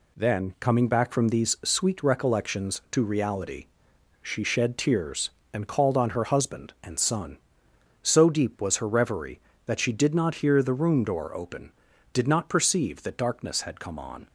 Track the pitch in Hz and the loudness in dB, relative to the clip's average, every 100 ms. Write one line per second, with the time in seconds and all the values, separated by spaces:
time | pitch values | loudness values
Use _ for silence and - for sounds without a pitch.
0 | _ - 113 98 95 - 127 120 120 117 | _ -2 0 2 -2 -2 2 2 4 2
1 | 120 - 113 113 113 - - - 185 185 | 2 2 2 2 0 -2 -2 0 0 0
2 | 143 123 131 110 - 101 98 - _ - | 0 2 0 0 -2 -6 -4 -6 _ -2
3 | 107 104 104 101 80 69 - _ _ _ | 0 0 -2 -4 -6 -12 -14 _ _ _
4 | _ _ - - 104 - 120 123 - 110 | _ _ -10 -6 -2 0 0 0 2 2
5 | 76 - - _ _ 107 98 - 139 131 | 0 -6 -8 _ _ -10 -4 2 4 4
6 | 120 120 113 143 135 - 69 _ - 80 | 2 0 2 0 0 -8 -14 _ -10 -4
7 | - 113 76 - _ _ _ _ _ _ | -2 -2 -6 -14 _ _ _ _ _ _
8 | - 156 165 151 120 - 98 - 110 117 | 2 6 6 6 0 0 -2 -2 2 2
9 | 120 95 69 76 _ _ - 113 - 110 | 2 -2 -8 -14 _ _ -6 -2 -2 2
10 | 147 165 165 - 147 139 127 127 165 147 | 2 2 -2 0 2 4 2 0 2 2
11 | 107 87 76 - 87 - - _ _ _ | 0 -4 -6 -8 -10 -12 -16 _ _ _
12 | _ - 123 156 - 170 - 185 110 69 | _ -2 2 0 2 0 0 0 -2 -4
13 | 101 - 120 - - - - 78 - 76 | -10 -4 -4 -4 -6 -6 -8 -12 -12 -10
14 | 67 62 - | -12 -14 -16